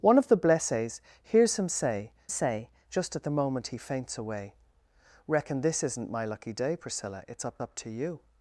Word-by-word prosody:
One 225 Hz, +5 st, +9 dB
of 280 Hz, -1 st, +7 dB
the 230 Hz, -, +8 dB
blessés 160 Hz, -, +3 dB, 0.2 s
hears 225 Hz, 0 st, +6 dB
him 195 Hz, -4 st, 0 dB
say 105 Hz, -8 st, 0 dB, 0.2 s
say, 110 Hz, +2 st, -1 dB, 0.2 s
Just 185 Hz, -2 st, -2 dB
at 155 Hz, -, -5 dB
the 150 Hz, -, -3 dB
moment 135 Hz, -4 st, 0 dB
he 125 Hz, -, -7 dB
faints 130 Hz, +2 st, -5 dB
away: 105 Hz, -3 st, -7 dB, 0.7 s
"Reckon 150 Hz, -2 st, +1 dB
this 160 Hz, +2 st, +2 dB
isn't 120 Hz, -3 st, -3 dB
my 115 Hz, -1 st, -2 dB
lucky 110 Hz, +1 st, -7 dB
day, 130 Hz, +10 st, -1 dB
Priscilla, 100 Hz, -, -6 dB
it's -, -, -8 dB
up -, -, -7 dB
up -, -, -8 dB
to 115 Hz, -, -7 dB
you." 145 Hz, +8 st, -5 dB
130 Hz, 195 wpm, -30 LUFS, 115-165 Hz, 0.7 s, One